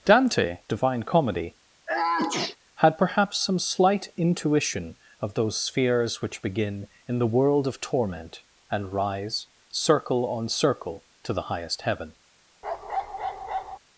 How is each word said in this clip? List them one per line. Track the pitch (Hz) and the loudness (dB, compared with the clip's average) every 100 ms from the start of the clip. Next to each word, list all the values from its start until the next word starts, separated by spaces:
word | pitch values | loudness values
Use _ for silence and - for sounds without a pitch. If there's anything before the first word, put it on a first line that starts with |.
Dante, | - 226 262 - 85 87 - | 8 6 6 2 0 -2 -4
Divine | 117 131 123 | 0 2 0
Comedy, | 107 170 127 90 85 - _ _ - 165 165 170 160 180 - - _ - | 2 2 2 -2 -4 -10 _ _ -6 -2 0 0 -2 -2 -6 -10 _ 4
had | 160 160 | 4 4
perhaps | 185 - 202 - | 0 2 0 0
some | - 185 | -2 -2
slight | - - 185 202 - - | -2 2 4 4 -4 0
intuition | 170 170 151 147 - 101 85 - - - | 0 2 2 2 2 -4 -8 -14 -20 -8
of | 107 | -4
those | 123 110 - | 0 0 0
spheres | - - 127 120 117 - | -2 0 2 2 0 -2
which | 107 - | -6 -4
begin | 107 98 104 101 104 - - | -4 -2 -2 -4 -12 -16 -6
in | 123 | 0
the | 120 | 2
world | 117 139 143 139 | 4 4 2 0
of | - | -6
torment, | - 139 104 85 82 - _ _ _ | -4 -2 -2 -4 -12 -18 _ _ _
and | 104 95 | -4 -2
rise, | 98 101 98 101 - - _ _ | -2 -2 -2 -4 -6 -8 _ _
circle | - - 143 - 123 | -2 2 2 2 0
on | 120 113 113 | 0 -4 -4
circle, | - 147 127 90 80 _ _ | 2 2 2 -6 -10 _ _
to | - | -4
the | 92 - | -4 -2
highest | 90 82 - | -6 -4 -4
heaven. | 117 104 82 - _ _ _ _ - 349 - 762 - - 784 403 762 762 784 762 _ | -4 -4 -6 -14 _ _ _ _ -10 -10 -6 -8 -8 -8 -8 -8 -8 -8 -8 -16 _